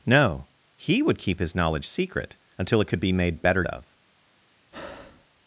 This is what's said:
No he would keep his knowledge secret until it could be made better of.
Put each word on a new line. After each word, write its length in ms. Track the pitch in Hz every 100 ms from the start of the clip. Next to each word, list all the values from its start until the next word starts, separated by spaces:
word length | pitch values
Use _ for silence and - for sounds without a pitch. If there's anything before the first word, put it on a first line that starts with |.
No 420 | - 135 123 69 69 _ _
he 280 | _ - 220
would 160 | 302 110
keep 200 | - 85
his 140 | 82
knowledge 340 | 92 85 78 -
secret 500 | - 180 - - - _ -
until 240 | 92 113
it 60 | 101
could 120 | 95
be 120 | 95
made 320 | 92 87 82
better 200 | 90 92 87
of. 220 | - - _ _ _ _ _ _ _ _ - - - - - _ _